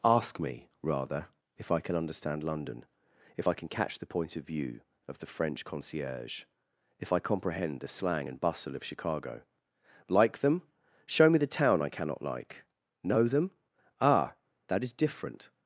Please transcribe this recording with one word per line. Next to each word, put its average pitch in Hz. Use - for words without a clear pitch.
Ask 113
me, 65
rather, 71
if -
I 85
can 87
understand 78
London, 78
if -
I 87
can 85
catch -
the -
point 82
of 73
view 67
of 71
the -
French -
concierge, 67
if 90
I 90
comprehend 85
the -
slang 78
and 65
bustle 80
of 67
Chicago? 71
Like 104
them? 151
Show 160
me 160
the 143
town 120
I 71
cannot 78
like! -
Know 117
them? 139
Ah, 120
that 98
is 123
different! -